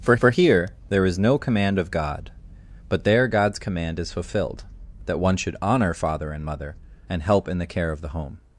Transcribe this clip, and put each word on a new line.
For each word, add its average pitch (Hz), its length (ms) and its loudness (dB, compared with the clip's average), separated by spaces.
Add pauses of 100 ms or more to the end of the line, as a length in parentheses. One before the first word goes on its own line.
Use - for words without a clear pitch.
For 123 160 4
for 123 140 6
here 120 400 4 (180)
there 98 180 2
is 90 140 2
no 120 180 4
command 101 400 0
of 90 140 -2
God, 76 400 -4 (560)
but - 160 -2
there 117 240 4
God's 104 320 2
command 85 400 -4
is 82 140 -6
fulfilled, - 500 -4 (440)
that 80 120 -2
one 95 160 4
should - 260 -6
honor 101 320 2
father 78 380 -4
and 76 140 -8
mother 76 320 -8 (320)
and 87 120 -2
help 98 280 2
in 90 100 -2
the 87 80 -4
care 82 240 -2
of 76 100 -6
the 78 80 -10
home.'' 76 300 -8 (200)